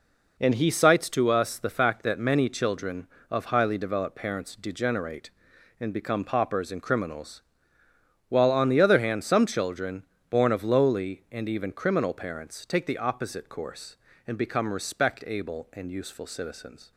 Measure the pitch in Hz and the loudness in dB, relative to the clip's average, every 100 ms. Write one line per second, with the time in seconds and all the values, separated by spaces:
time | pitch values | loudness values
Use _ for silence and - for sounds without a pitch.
0 | _ _ _ _ 127 120 160 - 160 165 | _ _ _ _ 0 4 0 6 6 6
1 | - - 120 117 113 - 107 - 123 113 | 2 0 4 4 0 -4 -6 2 0 2
2 | 117 90 120 143 127 - 117 95 98 90 | -2 0 0 2 0 0 -2 -2 -6 -8
3 | - _ _ 117 - 120 110 104 95 101 | -12 _ _ -6 0 2 2 0 -2 -2
4 | 92 - 107 98 87 - 107 90 123 113 | -4 -4 -6 -6 -8 -10 -10 -4 -2 -2
5 | 82 78 - _ _ _ _ _ 113 101 | -4 -10 -14 _ _ _ _ _ -6 -6
6 | - 107 95 127 110 98 87 92 - 127 | -2 -4 0 0 2 -2 -4 -10 -2 -2
7 | 87 76 76 - _ _ _ _ _ _ | -2 -8 -12 -18 _ _ _ _ _ _
8 | _ _ _ 123 127 135 131 131 196 175 | _ _ _ 4 4 4 4 6 8 6
9 | 113 107 - 202 233 - 92 90 92 95 | 4 -2 2 4 4 0 -2 -4 -8 -8
10 | - _ _ 120 123 107 107 127 139 107 | -14 _ _ 2 4 2 2 4 4 2
11 | 95 95 _ 117 110 110 95 - 185 190 | -2 -8 _ -8 -4 -4 -4 -4 0 0
12 | 98 - 92 82 80 - - 175 175 120 | 0 -4 -8 -10 -12 -16 -4 -2 -2 -2
13 | 117 - 120 95 - - 76 - - - | -4 -4 -8 -8 -10 -10 -10 -10 -18 -20
14 | _ _ - 113 117 123 110 98 - - | _ _ -10 -6 -2 -2 -2 -4 -8 0
15 | 131 - - 107 87 80 - - 92 95 | 0 0 -8 -6 -6 -10 -10 -12 -10 -8
16 | 90 - 78 - 82 - 65 - - | -10 -12 -12 -8 -10 -10 -18 -20 -20